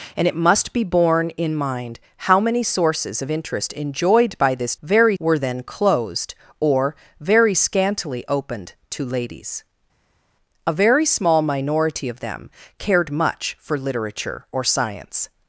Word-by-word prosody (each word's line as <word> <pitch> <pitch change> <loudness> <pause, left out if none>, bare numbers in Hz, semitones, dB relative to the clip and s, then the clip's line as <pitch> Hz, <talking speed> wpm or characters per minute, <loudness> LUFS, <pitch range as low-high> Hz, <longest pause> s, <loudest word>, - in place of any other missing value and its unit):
And 175 - +1
it 175 - 0
must 170 +4 +3
be 240 - 0
borne 170 -3 +2
in 160 -1 -3
mind 125 -5 -5 0.2
how 185 0 +5
many 230 +3 0
sources 165 -11 0
of 135 +3 -5
interest 155 +1 -4
enjoyed 180 - +2
by 135 -2 +3
this 120 -1 -3
very 215 +5 +4
were 160 -1 +1
then 125 -2 -4
closed, 190 - -1 0.2
or 140 -1 +1 0.2
very 210 +5 +4
scantily 190 -8 +1
opened 130 -10 -5 0.2
to 145 - -4
ladies. 125 -1 -6 1.0
A 165 - +2
very 235 - +4
small 170 - +3
minority 150 0 -1
of 120 +1 -9
them - - -9 0.3
cared 175 -6 +1
much 155 +2 -2
for 150 - -4
literature 120 -6 -5
or - - -3
science. - - -1
160 Hz, 145 wpm, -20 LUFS, 135-190 Hz, 1.0 s, how